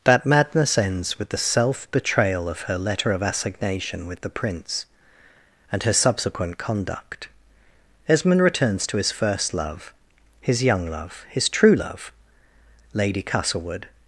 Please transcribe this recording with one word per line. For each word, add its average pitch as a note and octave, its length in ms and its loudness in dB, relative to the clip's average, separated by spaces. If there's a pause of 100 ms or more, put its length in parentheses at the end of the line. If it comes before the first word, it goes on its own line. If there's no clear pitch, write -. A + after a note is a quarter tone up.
That B2 220 6
madness D3 540 2
ends F#2 400 -2
with G#2 100 -6
the - 80 -4
self - 540 0
betrayal F#2+ 580 0
of E2 120 -8
her F#2 180 -4
letter G2+ 320 -2
of F#2+ 100 0
assignation F#2+ 880 -4
with F2+ 140 -10
the - 80 -6
Prince, - 560 -6 (880)
and G2 120 -4
her A2+ 100 2
subsequent F#2+ 640 0
conduct. - 680 -6 (840)
Esmond F3+ 320 4
returns C3+ 460 2
to - 100 -4
his G2 140 -2
first - 420 -2
love, D#2 400 -6 (460)
his B2 240 0
young F#2+ 260 2
love, D#2+ 400 -10
his - 180 -2
true G#3+ 280 8
love. - 360 -8 (840)
Lady G2+ 280 0
Castlewood. F2 640 -4 (200)